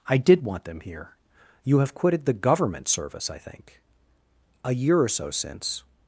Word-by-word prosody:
I 130 - +3
did 175 +5 +6
want 95 -6 -8
them 80 -1 -13
here. 80 -3 -15 0.5
You 140 +2 +4
have 140 0 0
quitted 170 -4 0
the 135 - +2
Government 105 - 0
service, 70 - -1
I - - -12
think?' - - -21 0.8
'A 125 - -1
year 145 +8 +3
or - - +1
so 75 -8 -2
since.' - - -4
125 Hz, 180 wpm, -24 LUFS, 90-140 Hz, 0.8 s, did